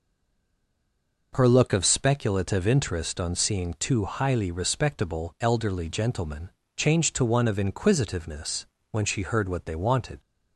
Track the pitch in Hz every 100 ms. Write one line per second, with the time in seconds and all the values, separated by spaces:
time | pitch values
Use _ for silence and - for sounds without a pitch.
0 | _ _ _ _ _ _ _ _ _ _
1 | _ _ _ - 123 123 120 101 - -
2 | 135 143 113 98 92 98 92 139 - 85
3 | 80 - 87 90 - 101 87 82 - 113
4 | 92 - 135 123 95 85 87 - 147 147
5 | 87 82 82 _ 117 117 107 92 82 -
6 | 113 - 80 76 87 _ _ - 151 165
7 | 156 - 120 120 117 101 98 - 208 175
8 | 110 90 82 76 - - - _ _ 110
9 | 104 - 95 113 95 85 - 80 104 127
10 | - 69 _ _ _